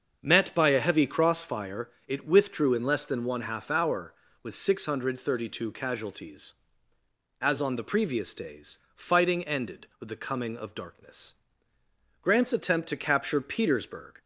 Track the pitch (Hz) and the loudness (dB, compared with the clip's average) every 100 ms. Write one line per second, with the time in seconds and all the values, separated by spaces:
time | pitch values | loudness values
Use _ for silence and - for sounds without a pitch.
0 | _ _ 139 180 190 - 156 135 139 156 | _ _ 4 4 4 2 4 4 4 2
1 | 135 - 160 170 - 113 98 101 117 _ | 2 2 2 2 -2 -6 -6 -8 -10 _
2 | - 139 160 185 202 - 143 120 123 143 | -8 -8 4 4 4 0 2 2 2 0
3 | - 127 120 123 110 110 - 156 170 107 | 0 -2 -2 -4 -4 -8 -4 -2 0 -2
4 | 85 _ _ _ 113 101 - 190 - 139 | -8 _ _ _ -6 2 2 2 0 0
5 | 127 127 - 123 113 - 113 - 131 117 | -2 -2 -2 -2 -4 -4 -6 -4 -6 -4
6 | 104 - 85 73 - - _ _ _ _ | -6 -10 -14 -10 -10 -12 _ _ _ _
7 | _ _ _ _ 135 135 135 120 113 214 | _ _ _ _ -2 0 0 -2 0 0
8 | 202 120 92 - 82 73 - - _ - | 0 -2 -2 -6 -8 -10 -10 -10 _ -18
9 | - 175 180 175 165 143 117 - - _ | 2 2 4 0 -2 -4 -4 -10 -18 _
10 | 110 - - 131 117 117 110 - 87 _ | -12 -10 -6 -4 -4 -6 -10 -10 -12 _
11 | 73 - - _ _ _ _ _ _ _ | -14 -12 -12 _ _ _ _ _ _ _
12 | _ _ - 226 240 226 - 165 160 147 | _ _ 2 4 4 2 2 0 0 -4
13 | - 139 - 147 - - 214 123 - 82 | 2 2 2 -2 -2 0 2 2 -2 -12
14 | 73 - | -14 -20